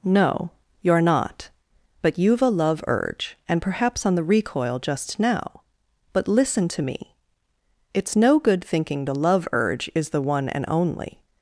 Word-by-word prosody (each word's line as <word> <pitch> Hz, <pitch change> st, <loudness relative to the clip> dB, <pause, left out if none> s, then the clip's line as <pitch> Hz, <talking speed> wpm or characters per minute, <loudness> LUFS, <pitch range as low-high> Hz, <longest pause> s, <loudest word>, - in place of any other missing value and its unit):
"No, 185 Hz, -2 st, +2 dB, 0.3 s
you're 170 Hz, -3 st, +4 dB
not. 165 Hz, -2 st, 0 dB, 0.5 s
But 160 Hz, -, +1 dB
you've 220 Hz, +8 st, +3 dB
a 260 Hz, -, +5 dB
love 160 Hz, -7 st, 0 dB
urge. -, -, -3 dB
And 170 Hz, 0 st, 0 dB
perhaps 235 Hz, +7 st, -1 dB
on 190 Hz, -3 st, +3 dB
the 170 Hz, -, 0 dB
recoil 145 Hz, -, 0 dB
just 140 Hz, +6 st, -5 dB
now. 235 Hz, +3 st, -1 dB, 0.5 s
But 190 Hz, -, -1 dB
listen 225 Hz, -4 st, +2 dB
to 170 Hz, -, -4 dB
me. 135 Hz, -4 st, -7 dB, 0.8 s
It's 195 Hz, +2 st, -2 dB
no 250 Hz, +8 st, +7 dB
good 210 Hz, -11 st, +2 dB
thinking 150 Hz, -4 st, -3 dB
the 140 Hz, -1 st, -3 dB
love 170 Hz, +4 st, +2 dB
urge 120 Hz, +1 st, -1 dB
is 160 Hz, -2 st, -1 dB
the 150 Hz, -3 st, -1 dB
one 140 Hz, -1 st, -1 dB
and 140 Hz, -3 st, -4 dB
only. 165 Hz, +1 st, -2 dB
170 Hz, 165 wpm, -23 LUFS, 150-200 Hz, 0.8 s, no